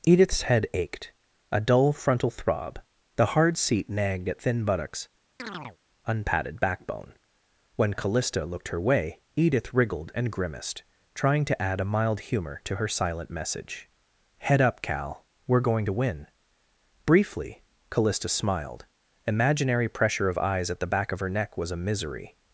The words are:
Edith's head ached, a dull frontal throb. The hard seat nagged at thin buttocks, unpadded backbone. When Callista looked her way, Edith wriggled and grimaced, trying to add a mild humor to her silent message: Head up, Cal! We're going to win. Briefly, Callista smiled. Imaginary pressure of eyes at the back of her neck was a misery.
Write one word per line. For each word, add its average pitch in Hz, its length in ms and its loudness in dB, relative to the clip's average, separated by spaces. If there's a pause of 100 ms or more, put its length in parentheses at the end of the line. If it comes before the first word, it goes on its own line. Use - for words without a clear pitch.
Edith's 180 400 6
head 110 300 2
ached, - 380 -6 (400)
a 107 100 2
dull 127 320 4
frontal 127 380 0
throb. - 480 -4 (380)
The 113 200 2
hard 165 180 4
seat - 320 0
nagged 98 400 -2
at - 140 -6
thin 120 260 -2
buttocks, 90 440 -2 (1000)
unpadded 85 500 -2
backbone. 71 560 -4 (640)
When 107 160 2
Callista 98 540 -2
looked 87 240 -8
her 85 100 -4
way, 92 400 0 (160)
Edith 147 380 2
wriggled 104 400 0
and 123 180 -2
grimaced, 82 520 -6 (320)
trying 143 300 2
to - 140 -2
add 95 200 -2
a 95 60 0
mild 107 340 0
humor 80 460 -4
to 98 100 -4
her - 120 -2
silent 82 440 -4
message: - 580 -8 (480)
Head 135 240 2
up, 123 200 2
Cal! - 440 -6 (220)
We're 127 140 4
going 113 260 0
to 98 80 0
win. 95 320 -2 (800)
Briefly, - 560 2 (260)
Callista 107 400 0
smiled. 76 560 -2 (420)
Imaginary 120 640 2
pressure 107 400 2
of 87 100 0
eyes 92 320 0
at 90 120 -4
the 90 80 -4
back 98 220 0
of 92 80 -4
her 95 100 -2
neck 101 260 -4
was 87 160 -4
a 85 60 -4
misery. 87 580 -6 (180)